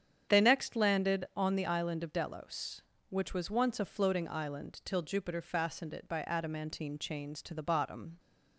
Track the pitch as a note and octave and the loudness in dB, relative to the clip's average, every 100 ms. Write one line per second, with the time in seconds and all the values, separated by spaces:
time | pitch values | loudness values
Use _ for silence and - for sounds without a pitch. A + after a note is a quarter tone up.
0 | _ _ _ G3+ A3 C4 - A#3 G#3 G3 | _ _ _ 8 8 6 2 2 4 4
1 | F#3+ F#3+ - - F#3+ G3 F3 E3+ E3+ E3 | 2 0 -2 0 2 2 0 0 0 -2
2 | D#3+ F3 D3+ - - - - - _ _ | -2 -2 -2 -6 -12 -10 -10 -12 _ _
3 | _ F#3+ F#3+ F#3 E3+ A3 B3+ - F#3+ - | _ -4 -2 -4 0 2 2 0 -4 2
4 | G3 F#3 E3 D#3 D3+ C#3+ - - - F#3 | 2 2 -2 -4 -4 -6 -10 -12 -4 -4
5 | D#3+ G3 F#3+ E3+ - E3+ E3 - D#3+ - | -2 -4 -2 -6 -4 -2 -2 -4 -8 -10
6 | - D#3+ - E3+ D#3+ D#3 D#3 - D3 D3 | -6 -6 -2 -2 -2 -4 -6 -6 -6 -6
7 | - D3 C#3+ D3 - D#3 D3 D#3+ C#3 A#2 | -6 -6 -6 -10 -8 -6 0 0 0 -6
8 | C3 E3 _ _ _ | -12 -16 _ _ _